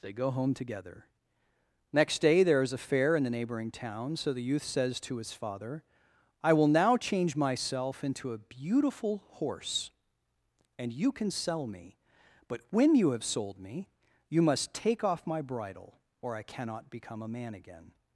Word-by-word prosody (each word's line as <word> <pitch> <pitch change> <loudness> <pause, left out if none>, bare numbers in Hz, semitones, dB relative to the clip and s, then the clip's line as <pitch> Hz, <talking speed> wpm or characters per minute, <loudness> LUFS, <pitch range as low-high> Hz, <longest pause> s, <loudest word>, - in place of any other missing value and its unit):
They 100 - -11
go 130 +4 -1
home 130 +1 0
together. 120 -7 -11 0.9
Next 150 0 +4
day 165 +4 +7
there 155 -7 +5
is 130 0 -1
a - - -3
fair 140 +5 +2
in 150 - +2
the 125 - -1
neighboring 120 -1 -5
town, 120 +7 -7
so 145 -1 -1
the 125 -2 -6
youth 140 +3 -1
says 125 -2 -1
to 130 - -6
his 110 -2 -8
father, 110 +10 -9 0.6
"I 160 +2 +6
will 155 -1 +6
now 170 +11 +6
change 180 - 0
myself 130 -1 -1
into 135 -3 -4
a 110 - -9
beautiful 210 - -1
horse, - - -4 0.9
and 120 -1 -5
you 190 - +1
can 220 -5 -3
sell 165 -5 -3
me; 90 -3 -14 0.5
but 120 -1 -7
when 280 +10 +7
you 210 - +6
have 115 -3 -4
sold 100 -4 -3
me, 150 - -11 0.4
you 165 +3 +3
must 150 -6 +3
take 225 0 0
off 180 -4 0
my 160 -1 -2
bridle, 115 - -10 0.2
or 120 -2 -6
I 110 - -8
cannot 115 0 -10
become 115 -1 -12
a 110 - -10
man 115 0 -8
again." 95 - -19
130 Hz, 180 wpm, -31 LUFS, 115-160 Hz, 0.9 s, day